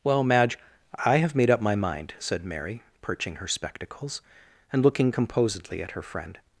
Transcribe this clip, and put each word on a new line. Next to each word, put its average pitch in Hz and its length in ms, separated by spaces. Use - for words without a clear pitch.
"Well, 139 200
Madge, 123 340
I 127 220
have 160 180
made 123 160
up 117 100
my 104 140
mind," 82 420
said - 260
Mary, 87 380
perching - 320
her 92 120
spectacles, - 760
and 135 80
looking 135 300
composedly 107 720
at - 80
her 87 100
friend. 85 380